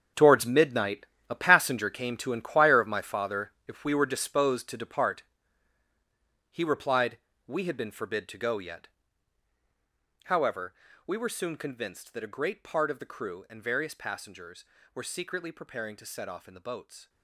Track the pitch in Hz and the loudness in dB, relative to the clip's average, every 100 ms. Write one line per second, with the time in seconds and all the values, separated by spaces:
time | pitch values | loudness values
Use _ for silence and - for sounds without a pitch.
0 | _ - 151 127 117 131 156 120 101 101 | _ 8 10 10 6 4 4 2 -2 -6
1 | - _ _ 120 175 175 - 120 104 - | -12 _ _ -4 6 6 6 -2 -4 -6
2 | 123 120 131 117 - 156 151 127 107 104 | -8 -6 -4 -6 0 6 8 8 4 -4
3 | - 107 98 101 104 _ - - 147 147 | -4 -4 -2 -4 -6 _ -20 -8 -2 0
4 | 135 127 - 147 139 123 - 113 113 - | 0 -2 -2 0 0 -2 -6 -12 -8 -2
5 | 117 95 _ _ _ _ _ _ _ _ | -2 -2 _ _ _ _ _ _ _ _
6 | _ _ _ _ _ - 165 143 147 127 | _ _ _ _ _ -4 0 0 2 2
7 | 120 117 _ _ - 151 180 127 110 - | 2 -2 _ _ -8 -6 -4 -4 -6 -6
8 | 104 - 92 98 117 110 85 85 - _ | -4 -4 -6 -6 -4 -4 -6 -14 -18 _
9 | _ _ _ _ _ _ _ _ _ _ | _ _ _ _ _ _ _ _ _ _
10 | _ _ - 180 127 98 90 _ - - | _ _ -2 2 2 -2 -12 _ -20 -18
11 | - 214 233 - 175 151 143 117 104 90 | -8 -4 -4 -6 -6 -6 -10 -8 -8 -10
12 | - 113 107 113 160 208 - 160 151 127 | -14 -12 -10 -4 -4 -4 -4 -2 0 -4
13 | - - 110 87 - 113 110 127 156 - | -10 -10 -8 -8 -14 -10 -4 -4 -4 -8
14 | 110 101 - 92 87 87 - _ _ - | -8 -8 -12 -18 -18 -20 -20 _ _ -12
15 | - - 175 180 165 - - 123 110 104 | -10 -10 -6 -8 -8 -14 -12 -8 -8 -10
16 | 110 - 98 87 - 92 120 117 - - | -14 -10 -10 -10 -14 -14 -10 -10 -12 -20
17 | - _ | -20 _